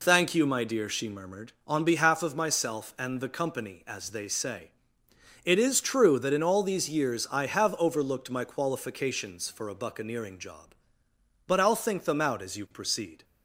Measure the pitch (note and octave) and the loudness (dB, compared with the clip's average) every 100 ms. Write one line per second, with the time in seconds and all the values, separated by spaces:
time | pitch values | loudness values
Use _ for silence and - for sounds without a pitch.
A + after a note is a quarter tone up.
0 | F3+ F3 E3 E3+ C#3+ B2+ A2+ A2+ G#2+ - | 6 4 4 2 2 0 0 -2 -2 -4
1 | A2+ G2+ F#2 F#2+ A#2 _ - D3+ D#3+ D#3 | -6 -8 -12 -14 -16 _ -4 0 2 4
2 | D#3+ D#3+ E3+ C#3+ D#3+ - B2 A2 - - | 4 4 -2 -2 0 0 -2 -6 -10 -8
3 | B2+ B2+ B2 - E3 B2+ G#2+ F2+ - G2+ | -6 -4 -6 -2 -4 -2 -8 -12 -14 -12
4 | G2 G#2+ G#2 - C3+ G#2 - _ _ _ | -10 -10 -6 -4 -4 -6 -14 _ _ _
5 | _ _ - - - F#3 B3+ B3+ - C4+ | _ _ -20 -8 2 4 4 2 0 6
6 | G#3 C3 C3+ D3 E3 G3+ G3 F#3 C#3+ D#3 | 6 6 2 2 4 2 2 -2 -2 0
7 | C3+ A#2 - C3+ C#3+ F#3+ G#3+ F#3 E3 D3+ | 0 -2 -2 -2 0 2 2 2 0 2
8 | C3+ B2+ - B2+ B2 - C3+ C3 C3 - | -2 -4 -4 -4 -4 -2 -2 -2 -6 -4
9 | C3+ - G#2 F2 - - G#2+ F#2+ A#2 A2+ | -4 -4 -8 -10 -12 -8 -10 -6 -8 -8
10 | A2 A#2 G#2+ F#2 F#2 D#2 - _ _ _ | -8 -8 -8 -12 -16 -16 -20 _ _ _
11 | _ _ _ _ - F#3 G3 A#3 - F#3+ | _ _ _ _ 0 4 6 4 0 -2
12 | - D3 D3+ G#2+ F#2+ G#2 G2 - G2 - | 0 2 0 0 -8 -10 -10 -8 -4 -4
13 | F#2+ - _ _ | -6 -12 _ _